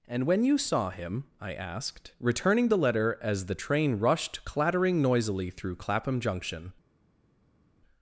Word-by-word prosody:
"And 120 +2 -2
when 185 +6 +3
you 285 +3 +5
saw 280 - 0
him,?" 95 +8 -7
I - - -8
asked, - - -8
returning 190 - +3
the 215 - +5
letter 115 -7 +2
as 100 -4 -2
the - - -3
train 145 -6 0
rushed 155 +9 +1
clattering 175 +2 +2
noisily 110 -8 +1
through 90 0 -8
Clapham 115 +7 -2
Junction. 90 -4 -5
120 Hz, 140 wpm, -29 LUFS, 100-160 Hz, -, you